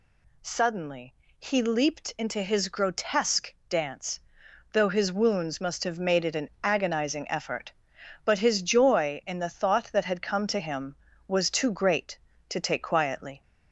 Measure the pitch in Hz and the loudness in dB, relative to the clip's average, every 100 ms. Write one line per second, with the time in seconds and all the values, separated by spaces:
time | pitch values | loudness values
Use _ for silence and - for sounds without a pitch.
0 | _ _ _ _ - - 233 214 151 135 | _ _ _ _ -10 0 0 0 -8 -10
1 | 123 _ _ _ - 262 226 233 294 311 | -14 _ _ _ 0 0 2 2 2 0
2 | - - 233 214 190 214 185 - 196 175 | -12 -6 -4 -4 0 0 0 -2 -2 -2
3 | - 294 214 - - _ _ 170 147 123 | -2 -2 0 -2 -4 _ _ -2 -2 -8
4 | - - _ - - - _ 220 208 202 | -10 -10 _ -20 -20 -20 _ 2 2 2
5 | 196 185 226 196 165 - 180 170 185 165 | 0 2 2 2 -2 -4 -4 -2 -6 -2
6 | 180 175 165 151 143 _ 202 208 185 156 | 2 2 2 -4 -6 _ 0 0 0 0
7 | 147 147 139 156 - 123 - _ _ - | -2 -6 -4 -6 -4 -8 -10 _ _ -20
8 | - - - 202 233 202 180 233 262 208 | -20 -4 0 4 4 2 2 6 6 6
9 | 147 143 - 180 170 - 196 220 - 208 | 2 -4 -8 -4 -4 -2 2 2 2 -2
10 | 185 180 - 202 208 208 156 139 135 - | 0 -6 -2 -2 -2 -4 -4 -6 -8 -14
11 | _ _ - 190 - - 262 185 190 160 | _ _ -2 0 0 0 -2 2 2 2
12 | - - _ _ _ 185 - 147 - 165 | -2 -20 _ _ _ -6 -2 -4 0 0
13 | 143 131 143 139 _ _ _ | 0 -4 -10 -16 _ _ _